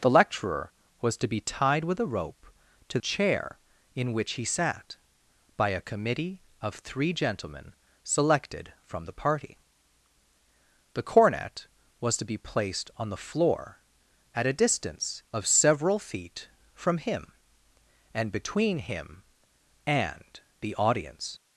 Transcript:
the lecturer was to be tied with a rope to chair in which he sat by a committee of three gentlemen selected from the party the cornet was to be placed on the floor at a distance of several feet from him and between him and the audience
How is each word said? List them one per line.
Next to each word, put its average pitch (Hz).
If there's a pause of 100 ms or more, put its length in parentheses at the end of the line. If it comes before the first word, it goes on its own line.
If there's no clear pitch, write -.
the 131
lecturer 110 (280)
was 117
to 123
be 110
tied 143
with 180
a 240
rope 90 (420)
to 131
chair - (340)
in 127
which 110
he 123
sat - (600)
by 104
a 90
committee 123 (220)
of 107
three 156
gentlemen 90 (300)
selected 143 (100)
from 85
the 90
party - (1400)
the 120
cornet - (320)
was 117
to 110
be 107
placed -
on 110
the 92
floor - (520)
at 117
a 135
distance - (100)
of 107
several 156
feet - (260)
from -
him 147 (800)
and 113
between 196
him 90 (640)
and 120 (220)
the 104
audience 104 (160)